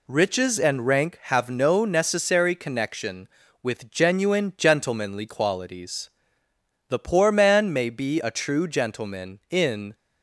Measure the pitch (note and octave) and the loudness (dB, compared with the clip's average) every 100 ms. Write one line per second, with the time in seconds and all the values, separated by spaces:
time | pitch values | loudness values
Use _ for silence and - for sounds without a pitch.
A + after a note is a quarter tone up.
0 | - C#3 F#3+ - C4 A3 D#3+ C3+ A#2+ C#3 | -2 2 2 2 0 2 0 2 2 2
1 | D#3+ - - B2+ A#2+ B2 C#3+ F#3 A3+ E3 | 0 -6 0 0 0 0 2 2 2 0
2 | D#3+ F3 - F3+ F3 F3+ D3+ B2 G#2+ - | -2 -4 0 2 2 -2 -4 -4 -4 -6
3 | G#2+ F#2 F#2 _ _ _ B2 A#2+ A#2+ - | -10 -10 -18 _ _ _ -6 -6 -8 2
4 | E3+ F#3 G3 G3+ G3+ - D#3+ D3+ C3+ A2+ | 2 4 2 0 -2 2 4 4 0 -4
5 | G#2 G2+ G#2+ - G#2 F#2 F2+ F2+ F2 - | -6 -8 -10 -2 -2 -2 -8 -12 -12 -12
6 | - _ _ _ _ _ _ _ _ B2 | -14 _ _ _ _ _ _ _ _ -6
7 | - F3 G#3+ G#3 G3+ G#3 G#3 C#3+ A#2+ A#2 | 2 4 4 6 6 4 2 -2 -2 -4
8 | C3+ D#3 A#2 - - C#3+ F3 C#3+ A#2 - | -4 -2 -2 -6 -2 -2 0 -2 -4 -6
9 | G#2 F#2+ F#2 G2 _ F3+ D#3 G#2+ G2+ A2 | -8 -8 -12 -16 _ 0 0 -2 -10 -14
10 | _ _ | _ _